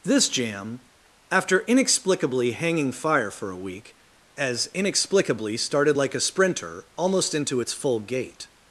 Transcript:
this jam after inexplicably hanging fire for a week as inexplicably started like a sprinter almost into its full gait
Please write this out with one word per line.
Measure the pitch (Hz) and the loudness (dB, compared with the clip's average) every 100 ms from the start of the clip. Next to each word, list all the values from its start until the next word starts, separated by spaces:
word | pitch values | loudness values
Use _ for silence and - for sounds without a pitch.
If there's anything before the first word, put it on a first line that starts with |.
this | 175 269 - | 2 2 4
jam | - 117 101 104 123 _ _ _ _ _ | 0 -2 -6 -10 -12 _ _ _ _ _
after | 185 180 196 - | 0 4 0 4
inexplicably | 254 247 - 185 185 147 127 123 | 2 4 0 2 0 0 0 0
hanging | 113 170 165 139 | 0 -2 0 -2
fire | 123 156 151 104 | -2 2 2 0
for | - 101 | -6 -10
a | 90 | -8
week | 95 92 - _ _ _ _ | -10 -10 -16 _ _ _ _
as | - 135 120 - | -6 -4 -2 -4
inexplicably | 175 196 - - 196 - 120 110 113 | -2 -2 0 2 2 2 -2 -2 -4
started | - 147 147 | 0 2 4
like | 143 135 | 4 2
a | 131 | 0
sprinter | - - 185 165 85 85 - | -2 2 2 0 -8 -14 -14
almost | - 180 190 - | -2 0 2 0
into | 156 143 127 | -2 0 -2
its | 117 | -2
full | - 143 117 | -2 -2 -2
gait | 101 127 104 - - _ _ | -2 -6 -6 -12 -20 _ _